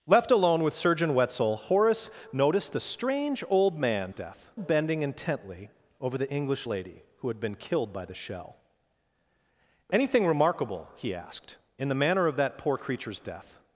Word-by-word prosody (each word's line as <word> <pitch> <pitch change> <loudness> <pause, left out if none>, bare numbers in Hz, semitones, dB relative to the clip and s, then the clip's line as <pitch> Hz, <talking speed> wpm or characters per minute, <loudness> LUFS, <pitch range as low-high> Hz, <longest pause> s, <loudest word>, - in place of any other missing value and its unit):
Left 235 +2 +6
alone 175 -8 +6
with 150 - +1
Surgeon 170 -3 +2
Wetzel, 125 -4 +2
Horace 220 - +3 0.2
noticed 145 +9 +2
the - - -1
strange 275 +2 -2
old 195 -3 +4
man 105 -9 -1
death 95 - -14
bending 160 -5 0
intently 105 - -6 0.3
over 130 0 -3
the 135 +1 -3
English 140 -2 -2
lady 95 -6 -7 0.2
who 130 - -5
had 110 -2 -6
been 110 -3 -4
killed 100 +1 -3
by 95 -2 -8
the 95 0 -14
shell. - - -11 1.3
"Anything 245 0 +4
remarkable," 160 +2 +1
he - - -6
asked, - - -11 0.2
"in 135 +1 -3
the 135 - 0
manner 170 +6 +3
of 150 - 0
that 140 -2 0
poor 140 -3 -1
creature's 120 -7 -6
death?" - - -14
145 Hz, 160 wpm, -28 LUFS, 125-180 Hz, 1.3 s, Left